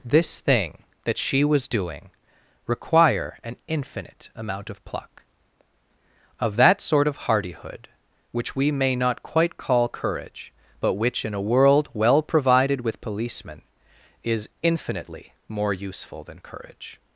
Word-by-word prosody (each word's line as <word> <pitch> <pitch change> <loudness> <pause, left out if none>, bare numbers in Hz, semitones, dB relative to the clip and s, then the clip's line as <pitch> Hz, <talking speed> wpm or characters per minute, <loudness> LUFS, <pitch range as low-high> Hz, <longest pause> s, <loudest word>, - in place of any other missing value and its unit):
This 155 +7 +3
thing 110 - +1 0.2
that - - -2
she 135 +1 +2
was 145 -3 +3
doing 90 - -5 0.6
require 160 +6 +3
an 115 +1 -9
infinite 155 -4 -7
amount 100 -2 -7
of - - -12
pluck, - - -11 1.2
of 110 -3 -1
that 170 - +7
sort 150 -2 +4
of 145 -2 -2
hardihood 95 -6 -3 0.4
which 120 0 -4
we 140 +2 +2
may 135 -2 +1
not 125 0 -1
quite 165 +2 0
call 120 -2 +1
courage, - - -7 0.3
but - - +1
which 115 +6 -1
in 110 - -5
a 100 - -3
world 135 +7 +4
well 120 +7 +4
provided 135 -3 +3
with 115 -2 -4
policemen 105 -8 -4 0.6
is 115 -2 -2 0.2
infinitely 165 -1 -3 0.2
more 105 -1 -1
useful 95 0 -4
than - - -16
courage. - - -15
125 Hz, 135 wpm, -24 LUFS, 110-145 Hz, 1.2 s, that